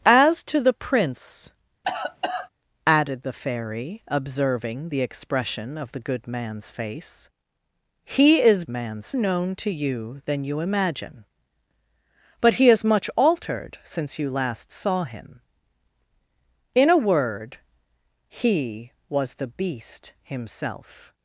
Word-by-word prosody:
As 280 +8 +9
to 305 - +2
the 255 -2 +5
Prince," 200 - -2 1.4
added 145 -5 +4
the 130 - -5
Fairy, 120 - -6
observing 135 -1 -2
the 140 -4 -2
expression 125 0 -3
of 140 -6 -8
the 135 - -8
good 125 -1 -5
man's 110 -3 -7
face, 115 +8 -8 0.8
"he 295 +4 +7
is 205 -7 +6
man's 115 -3 -7
known 190 -5 0
to 210 +2 -1
you 135 - -4
than 145 -1 -2
you 145 +2 -3
imagine; 175 - -2 1.2
but 235 -1 +7
he 260 -1 +7
is 225 -2 +7
much 215 -3 +3
altered 325 +5 +2
since 155 -3 -4
you 145 -2 -1
last 130 -4 -3
saw 185 -3 -1
him. 115 -6 -15 1.4
In 265 +5 +7
a 350 - +8
word, 135 - 0 0.7
he 125 - -2 0.2
was 140 -3 -2
the 135 - -5
Beast 130 -3 -7
himself." 120 -6 -9
140 Hz, 120 wpm, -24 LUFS, 120-195 Hz, 1.4 s, As